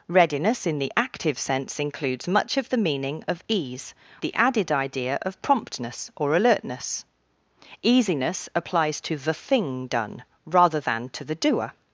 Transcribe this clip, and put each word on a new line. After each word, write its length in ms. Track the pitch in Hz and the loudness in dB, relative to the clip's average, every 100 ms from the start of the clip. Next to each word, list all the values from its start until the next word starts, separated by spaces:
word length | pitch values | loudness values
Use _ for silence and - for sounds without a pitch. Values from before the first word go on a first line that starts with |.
| - | 4
Readiness 600 | 180 170 143 180 247 175 | 4 6 4 0 0 -2
in 120 | 147 | -2
the 120 | - - | 0 -2
active 400 | 254 - 165 - | -4 -2 -2 -2
sense 420 | - 131 - - | -2 -2 -2 -4
includes 480 | 147 - 139 127 - | -6 -2 -4 -4 0
much 300 | 190 - 269 | 0 2 -2
of 120 | 240 | 0
the 80 | 240 | 0
meaning 460 | 190 139 139 156 - | 0 0 -4 -4 -6
of 160 | 170 - | -6 -2
ease 460 | 220 135 127 - - - - | -2 -2 -8 -12 -18 -20 -8
the 120 | - | -4
added 380 | - - - 170 | 2 2 2 0
idea 460 | 139 135 135 123 139 | 0 0 -2 -2 -2
of 180 | 185 - | -4 -6
promptness 680 | - 269 127 - 135 - - - | 0 0 0 -8 -8 -8 -14 -4
or 180 | 143 | 2
alertness. 720 | 160 233 214 139 127 - - - _ _ _ _ _ - - | 4 4 2 0 -8 -8 -8 -12 _ _ _ _ _ -20 -2
Easiness 680 | 233 254 208 147 131 185 - | 4 4 4 0 0 -4 -4
applies 460 | 180 - 175 156 151 | -4 0 0 0 -2
to 140 | - 151 | -6 -2
the 180 | 139 | -2
thing 520 | 160 - 262 156 127 127 | -4 0 0 2 -4 -2
done, 380 | 123 104 120 - _ - | -2 -2 -10 -16 _ 2
rather 340 | 175 175 151 | 6 6 4
than 300 | 135 113 123 | -2 -2 -4
to 140 | - | -10
the 100 | 131 | -8
doer. 400 | 156 294 185 110 - _ | 0 2 2 -2 -8 _